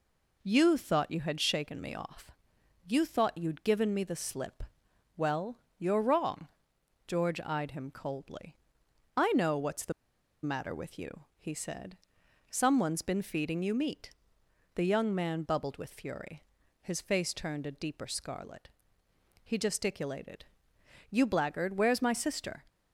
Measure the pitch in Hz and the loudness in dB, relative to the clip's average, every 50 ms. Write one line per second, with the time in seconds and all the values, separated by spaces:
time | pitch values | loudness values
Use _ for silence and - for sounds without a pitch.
0 | _ _ _ _ _ _ _ _ _ 196 208 269 320 349 330 - - - 170 151 | _ _ _ _ _ _ _ _ _ 4 6 8 8 8 6 4 2 2 2 2
1 | 147 - - 165 143 156 147 156 - - - 151 147 - - - - - - - | 2 2 -2 -4 -2 -2 -2 0 0 0 0 0 -2 -4 -8 -8 -8 -8 -8 -8
2 | - - - - - - - _ _ _ _ _ _ _ _ _ _ 175 220 294 | -8 -10 -12 -16 -20 -20 -20 _ _ _ _ _ _ _ _ _ _ 0 2 2
3 | 330 - - 247 226 208 - 170 170 160 156 - _ 214 214 208 220 214 202 196 | 2 2 2 2 2 2 0 -2 -2 -2 -2 0 _ 2 4 4 4 2 2 0
4 | 196 180 175 - - - - 131 127 - _ _ - - _ _ _ _ _ _ | -2 -2 -4 -6 -6 -6 -6 -6 -8 -8 _ _ -14 -14 _ _ _ _ _ _
5 | _ _ _ 170 160 151 151 160 185 226 240 _ _ _ _ _ 180 180 202 214 | _ _ _ 0 2 2 2 0 -2 -6 -10 _ _ _ _ _ 0 2 2 2
6 | 214 240 285 339 311 - - - 160 - _ _ _ _ _ _ _ _ _ _ | 4 4 4 4 2 0 -4 -6 -12 -20 _ _ _ _ _ _ _ _ _ _
7 | _ - - 170 170 175 165 - - - 156 151 147 139 131 156 131 139 - - | _ -2 0 2 2 2 0 -2 -6 -4 -4 -4 -4 -4 -6 -8 -10 -10 -12 -8
8 | - 143 139 135 - - - - - 170 - _ _ _ _ _ _ _ _ _ | -6 -6 -6 -6 -10 -12 -14 -14 -14 -16 -20 _ _ _ _ _ _ _ _ _
9 | _ _ _ 247 330 440 427 262 175 160 151 143 139 147 - - - - 165 _ | _ _ _ 2 2 4 4 4 4 4 2 2 0 -2 -4 -4 -6 -6 -8 _
10 | _ _ _ _ _ _ _ _ - 147 139 131 - - 82 73 120 165 - - | _ _ _ _ _ _ _ _ -4 -2 -2 -2 -2 -4 -6 -6 -8 -10 -8 -10
11 | 87 - - - 147 _ _ _ _ 160 156 - - - 151 - - 180 185 _ | -10 -10 -10 -14 -20 _ _ _ _ -8 -6 -6 -6 -8 -8 -8 -10 -14 -16 _
12 | _ _ _ _ _ _ _ _ _ _ - - 247 262 277 254 185 156 160 165 | _ _ _ _ _ _ _ _ _ _ -2 2 4 4 6 4 4 2 0 -2
13 | - - 185 196 190 - - 160 151 160 160 170 180 196 214 247 302 311 - _ | 0 0 0 0 -2 -2 -2 -2 -2 0 -2 -2 0 -2 0 0 0 -2 -4 _
14 | - - - _ _ _ _ _ _ _ _ _ _ _ _ - 175 180 202 220 | -14 -20 -20 _ _ _ _ _ _ _ _ _ _ _ _ 0 2 4 4 4
15 | 226 214 196 185 175 165 160 165 160 - 160 147 139 139 - - - - - - | 4 2 0 0 0 0 0 -2 0 0 0 0 0 -4 -6 -8 -12 -12 -12 -12
16 | - 135 - - - - - 147 _ _ _ _ _ _ _ _ _ - 175 - | -10 -10 -8 -8 -10 -12 -14 -18 _ _ _ _ _ _ _ _ _ -6 -6 -6
17 | - - 202 185 175 - - - - 160 151 147 139 143 139 _ - 156 147 - | 0 2 2 2 2 0 -4 -4 -4 -4 -4 -4 -6 -6 -6 _ -6 -6 -6 -6
18 | - - - - - - 123 92 92 90 - - _ - _ _ _ _ _ _ | -8 -6 -6 -8 -6 -8 -10 -10 -10 -12 -14 -18 _ -20 _ _ _ _ _ _
19 | _ _ _ _ _ _ _ _ _ - 226 208 226 208 185 - - 196 190 - | _ _ _ _ _ _ _ _ _ -4 -2 0 0 0 0 0 -2 -2 -2 -2
20 | 156 139 135 - - - - _ - _ _ _ _ _ _ _ _ _ - - | -6 -4 -4 -8 -10 -12 -14 _ -18 _ _ _ _ _ _ _ _ _ -20 -20
21 | - _ 196 226 269 214 190 170 147 147 - 160 170 190 196 190 208 233 247 233 | -16 _ 2 4 4 4 4 2 2 2 0 -2 -2 -2 2 4 4 4 4 4
22 | 254 240 233 226 - 202 - - - - - - - _ _ _ _ _ | 4 2 2 2 0 -2 -2 -2 -8 -8 -10 -10 -18 _ _ _ _ _